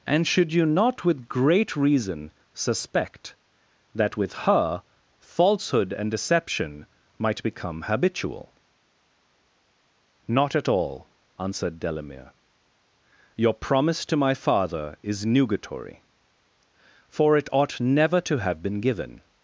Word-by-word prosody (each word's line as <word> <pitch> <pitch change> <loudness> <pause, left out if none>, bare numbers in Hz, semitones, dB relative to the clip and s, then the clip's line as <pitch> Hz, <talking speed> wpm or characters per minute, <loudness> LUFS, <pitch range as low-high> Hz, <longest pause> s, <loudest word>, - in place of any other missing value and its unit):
and 155 +4 +2
should 165 +1 +3
you 170 -1 +4
not 195 +8 +2
with 145 -9 +1
great 155 - +3
reason 115 - 0 0.2
suspect - - -3 0.6
that - - 0
with - - -2
her, - - +1 0.4
falsehood 190 - +1
and 105 +1 -4
deception 110 - -1 0.3
might - - -2
become 80 -2 -6
habitual?' 175 - -2 1.7
'Not 140 +4 +2
at - - 0
all,' - - -1 0.3
answered 95 -3 -5
Delamere. 75 -4 -8 1.0
'Your 115 0 +3
promise 145 +8 +1
to 160 - 0
my 135 -2 +3
father 85 - -1
is 105 0 -5
nugatory; 115 -3 -1 1.0
for 150 0 +4
it 150 - -2
ought 140 +1 +1
never 155 +8 +4
to 155 -4 -1
have 90 -7 -3
been 100 +2 -4
given. 100 - -3
130 Hz, 115 wpm, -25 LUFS, 95-155 Hz, 1.7 s, you